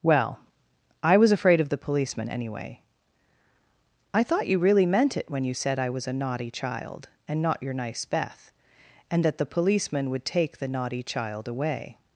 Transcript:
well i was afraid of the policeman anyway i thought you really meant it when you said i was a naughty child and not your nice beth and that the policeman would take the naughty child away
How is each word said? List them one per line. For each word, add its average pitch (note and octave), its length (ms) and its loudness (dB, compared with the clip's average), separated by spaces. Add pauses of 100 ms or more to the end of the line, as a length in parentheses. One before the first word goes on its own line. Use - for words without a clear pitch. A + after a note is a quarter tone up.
well C3+ 360 2 (640)
i E3 140 6
was G#3+ 140 8
afraid F3+ 280 6
of D3 100 0
the C#3+ 80 0
policeman C3+ 520 -2
anyway A#2 500 -8 (1300)
i A3 100 4
thought F4 240 0
you F#3 120 2
really F#3+ 260 4
meant A3 300 2
it - 140 -6
when C3+ 160 -2
you B2+ 80 -2
said C3+ 260 -2
i B2+ 100 -2
was B2+ 180 -6
a C3 60 -4
naughty B2 380 -4
child - 580 -8 (180)
and D#3 140 -2
not D#3+ 220 0
your C3+ 100 -4
nice A#2+ 320 -6
beth - 460 -6 (580)
and E3+ 140 2
that D#3 140 0
the D3+ 80 0
policeman E3+ 640 0
would C3 160 -6
take E3 320 -2
the C3+ 100 -6
naughty B2+ 360 -4
child A2 440 -6
away B2 500 -6 (180)